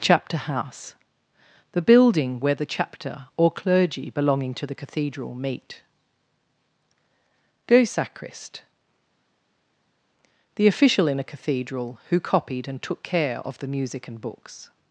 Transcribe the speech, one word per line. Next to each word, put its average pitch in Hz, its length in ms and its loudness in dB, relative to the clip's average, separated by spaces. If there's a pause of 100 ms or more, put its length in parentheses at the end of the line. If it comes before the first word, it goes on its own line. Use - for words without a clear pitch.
~chapter - 340 2
house~: 135 600 -6 (760)
the 180 80 0
building 175 580 6
where 139 160 0
the 147 100 -4
chapter - 680 -6
or 170 160 4
clergy 180 580 0
belonging 139 460 0
to - 100 -8
the 135 80 -10
cathedral 135 640 -6
meet. 131 480 -8 (1800)
go 247 160 6
~Sacrist~: - 800 -8 (1900)
the 208 100 4
official 202 420 4
in 139 120 0
a 135 40 -6
cathedral 127 840 -6
who 175 120 2
copied 131 460 -2
and 135 160 -8
took - 200 -8
care 139 380 -2
of - 200 -10
the 135 80 -6
music 135 400 -6
and 113 120 -12
books. - 520 -14 (180)